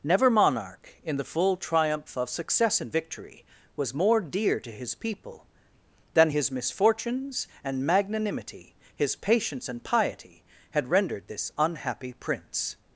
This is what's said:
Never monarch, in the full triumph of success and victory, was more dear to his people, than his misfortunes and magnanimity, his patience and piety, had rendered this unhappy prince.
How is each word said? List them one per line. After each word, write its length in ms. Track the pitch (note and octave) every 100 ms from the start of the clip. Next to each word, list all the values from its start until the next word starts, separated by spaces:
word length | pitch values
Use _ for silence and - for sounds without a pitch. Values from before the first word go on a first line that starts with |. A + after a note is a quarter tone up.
Never 280 | D3 F#3+ C4
monarch, 640 | A3 F3+ B2 F#2+ - - -
in 140 | E3 C#3
the 80 |
full 320 | C3 D#3+ F#3+ F3+
triumph 600 | - E3 D#3 D3+ - B2+
of 120 | B2
success 520 | - - - A3+ -
and 100 | C3
victory, 540 | D#3+ - - E2+ - _ - _ -
was 180 | C3
more 280 | C3+ G3+ A3+
dear 360 | E3 F3 G#3+ A#2+
to 140 | A#2
his 220 | G#2+ B2
people, 540 | - A3+ G3+ - - _ _ _ _ _ _ _
than 160 | D#3+ D#3+
his 240 | D3 C3+
misfortunes 960 | C3 - - G#3 A3 A#3 B3+ C#4 C4 - -
and 220 | C#3 C3+
magnanimity, 920 | C#3 F#3+ G3 G#3+ G#3+ C#3 - F#2+ - _ -
his 200 | - C#3+
patience 520 | - - A#3 - C3+ -
and 160 | A#2+
piety, 600 | - A#3 D#3 F#2 F#2+ E2+ _ _ _
had 180 | D3+ B2+
rendered 380 | F3+ F3+ G#2 -
this 240 | G#2+ - -
unhappy 560 | D#3+ D#3+ C3 A2+ B2+
prince. 640 | - - A#2 - - - - _